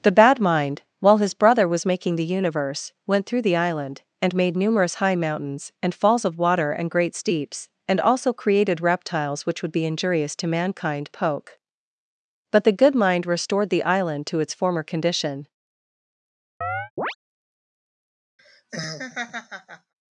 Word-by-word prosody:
The 210 Hz, -, +6 dB
Bad 230 Hz, +7 st, +8 dB
Mind, 155 Hz, -7 st, +1 dB, 0.2 s
while 205 Hz, +2 st, +7 dB
his 205 Hz, -3 st, 0 dB
brother 215 Hz, -2 st, +6 dB
was 170 Hz, +1 st, -2 dB
making 180 Hz, -1 st, -1 dB
the 165 Hz, 0 st, -2 dB
universe, 160 Hz, -6 st, -3 dB
went 200 Hz, 0 st, 0 dB
through 245 Hz, +1 st, -2 dB
the 195 Hz, -5 st, +2 dB
island, 155 Hz, -6 st, -2 dB, 0.2 s
and 185 Hz, 0 st, 0 dB
made 180 Hz, -1 st, +1 dB
numerous 190 Hz, -3 st, +2 dB
high 195 Hz, -1 st, +1 dB
mountains 150 Hz, -3 st, -5 dB
and 180 Hz, 0 st, 0 dB
falls 220 Hz, +4 st, +3 dB
of 170 Hz, -3 st, -3 dB
water 175 Hz, -3 st, +2 dB
and 170 Hz, +2 st, -4 dB
great 175 Hz, -1 st, 0 dB
steeps, 145 Hz, -5 st, -4 dB, 0.2 s
and 190 Hz, +2 st, +2 dB
also 250 Hz, +2 st, +2 dB
created 200 Hz, -6 st, +1 dB
reptiles 170 Hz, -4 st, -1 dB
which 170 Hz, -1 st, -3 dB
would 175 Hz, -, -5 dB
be 160 Hz, 0 st, -1 dB
injurious 160 Hz, -2 st, -1 dB
to 175 Hz, -, -4 dB
mankind 165 Hz, -4 st, -3 dB
poke; 155 Hz, -6 st, -4 dB, 0.9 s
but 210 Hz, -1 st, +4 dB
the 225 Hz, -, +6 dB
Good 270 Hz, +8 st, +5 dB
Mind 180 Hz, -6 st, +2 dB
restored 195 Hz, +4 st, 0 dB
the 180 Hz, -, +1 dB
island 170 Hz, -6 st, 0 dB
to 170 Hz, -, -2 dB
its 155 Hz, -, -3 dB
former 180 Hz, -4 st, -1 dB
condition. 155 Hz, -3 st, -3 dB
175 Hz, 145 wpm, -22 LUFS, 160-195 Hz, 0.9 s, Bad